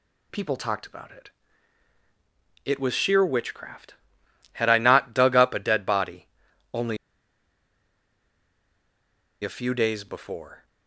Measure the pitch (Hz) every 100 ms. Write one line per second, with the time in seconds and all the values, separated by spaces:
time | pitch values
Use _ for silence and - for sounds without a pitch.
0 | _ _ _ - 190 131 117 107 - -
1 | - - - _ _ _ _ _ _ _
2 | _ _ _ _ _ _ - 143 131 -
3 | - 196 185 127 - - - - - -
4 | _ _ _ _ - - 117 117 120 131
5 | - 113 131 127 123 101 101 110 98 101
6 | 90 90 _ _ _ _ _ 120 117 110
7 | _ _ _ _ _ _ _ _ _ _
8 | _ _ _ _ _ _ _ _ _ _
9 | _ _ _ _ 101 - 123 123 113 110
10 | 101 92 - 90 76 - _ _